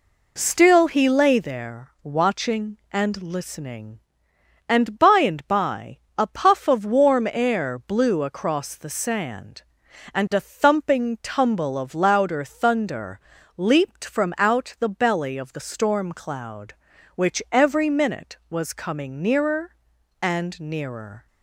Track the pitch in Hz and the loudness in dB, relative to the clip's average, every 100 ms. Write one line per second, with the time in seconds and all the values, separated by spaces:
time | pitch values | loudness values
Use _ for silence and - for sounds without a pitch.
0 | _ _ _ - - - 359 349 330 285 | _ _ _ -6 -4 6 8 8 6 2
1 | 269 269 285 247 156 127 117 117 131 _ | 2 4 4 2 0 -10 -10 -14 -20 _
2 | 151 147 180 - - 220 214 208 _ 202 | -6 0 0 0 -4 -4 -6 -12 _ -2
3 | 208 196 175 180 - - 139 117 110 110 | -2 -4 -6 -8 -8 -12 -10 -12 -14 -18
4 | _ _ _ _ _ _ - 233 226 214 | _ _ _ _ _ _ 0 2 2 4
5 | 339 415 254 156 - 196 165 104 113 131 | 6 6 4 -2 -2 -2 0 -6 -12 -20
6 | _ - 214 - 381 392 - 247 208 247 | _ -4 -4 2 4 4 2 0 2 4
7 | 285 262 220 - 247 214 135 123 - 208 | 6 4 0 -2 0 0 -2 -6 -4 0
8 | 254 170 139 - 175 147 139 - 156 - | 2 2 -2 -4 -4 -4 -6 -14 -10 -8
9 | - 220 147 98 101 - _ _ _ - | -4 -4 -6 -10 -14 -20 _ _ _ -20
10 | - - 202 196 - - 285 302 - 269 | -6 -4 0 -2 -4 2 4 4 2 0
11 | 240 233 - - 254 208 147 135 131 160 | 0 -6 -6 0 2 2 -2 -4 -6 0
12 | 190 202 190 156 139 - 233 226 208 123 | 4 4 2 -4 -8 0 0 2 -2 -6
13 | 101 95 _ - _ - 190 302 392 _ | -8 -14 _ -20 _ -4 0 2 0 _
14 | - - 185 170 202 247 - - 226 190 | -8 -4 -4 0 0 0 -4 -6 -6 0
15 | 240 190 135 131 135 147 - - 220 208 | 0 0 -4 -8 -10 -12 -14 -4 -2 -2
16 | 185 165 - 135 117 107 104 - _ _ | -6 -10 -10 -10 -10 -14 -18 -20 _ _
17 | _ - 180 - - 247 294 302 311 285 | _ -2 -2 -2 0 4 4 2 0 0
18 | 285 147 - - _ 165 160 - - 151 | 0 -2 -12 -20 _ -6 -6 -8 -8 -8
19 | 139 135 185 277 302 311 339 _ _ _ | -8 -6 -2 0 0 -4 -8 _ _ _
20 | _ _ 185 175 175 175 151 156 139 117 | _ _ -2 -2 -4 -8 -8 -6 -6 -8
21 | 107 104 _ _ | -12 -16 _ _